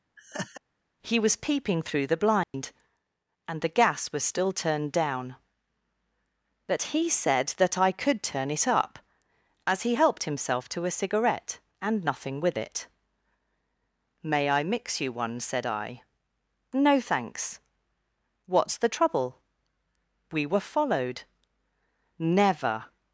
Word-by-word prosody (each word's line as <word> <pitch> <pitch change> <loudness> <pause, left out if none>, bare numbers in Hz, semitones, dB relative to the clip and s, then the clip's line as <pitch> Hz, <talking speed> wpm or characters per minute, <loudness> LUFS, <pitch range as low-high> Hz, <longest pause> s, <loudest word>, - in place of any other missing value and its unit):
He 230 0 +1
was 220 -1 +4
peeping 255 - -1
through 145 -3 -1
the 165 +5 0
blind, 185 -11 +1 0.8
and 165 -2 -6
the 165 -1 -2
gas 235 -8 +4
was 145 -2 -2
still 185 +6 +1
turned 150 -5 -1
down. 130 -6 -1 1.3
But - - -2
he 325 +2 +2
said 135 - +3
that 185 -1 +3
I 190 0 +5
could 220 +5 0
turn 135 0 -2
it 150 +8 +2
up, 245 - +2 0.7
as 190 0 +2
he 240 0 +1
helped 305 +2 +4
himself 130 -4 -2
to 175 - -4
a 180 - 0
cigarette 210 +6 0 0.2
and 215 +1 0
nothing 140 -2 -4
with 175 +1 +1
it. 110 - -5 1.3
"May 145 -2 +1
I 145 +1 +3
mix 230 +7 -2
you 135 -4 -2
one?" 120 0 -4
said 125 +1 -3
I. 105 +2 -5 0.7
"No, 275 +1 +5
thanks." 240 - -3 0.9
"What's - - +2
the 235 - +2
trouble?" 130 - 0 0.9
"We 155 -2 0
were 195 +6 +1
followed." 135 - -1 0.9
"Never!" 165 - +2
165 Hz, 125 wpm, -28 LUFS, 135-215 Hz, 1.3 s, I